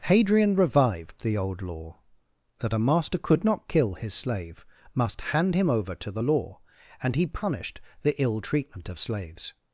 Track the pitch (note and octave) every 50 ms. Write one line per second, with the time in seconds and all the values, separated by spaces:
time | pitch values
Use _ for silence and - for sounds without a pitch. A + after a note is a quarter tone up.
0 | - - F3+ A3+ A3+ G3 G#3 G#3+ G#3+ G#3 G3 F#3 F#3 C#3 - C#3+ C3 A#2+ F#2+ E2
1 | E2 - - - - A2+ G#2+ G#2 F#2+ F#2+ F#2 F#2+ G2 F2+ E2+ D#2+ D#2+ D#2+ - _
2 | _ _ - _ _ _ _ _ _ _ _ _ - G#2+ A2 A2 A2 B2+ D3+ E3+
3 | D#3+ - - - - - - - - A3 G#3+ - _ - - E3 C3 G2+ F#2 -
4 | A#2 G#2+ - - - B2+ A#2 G2 F2 E2 D#2+ - - - - _ _ - - B2
5 | A#2+ A2+ - - - - - D3+ F3 F#3+ E3 F#3 G3 E3 B2 A2 F#2+ F#2 F2 -
6 | - - F#2 A2 A#2 C3+ D#3 C3+ E2+ - - - - _ _ _ - - - -
7 | - B2+ A#2+ C3+ - D3 - - - G3 D3 F2+ - - - - - - - -
8 | - D3 C#3+ - C#3 B2 A2 A2 - - - D3+ C3+ _ - F2+ - - F2+ -
9 | - - A2 G#2 F#2 D#2+ D#2+ - - - _ _ _ _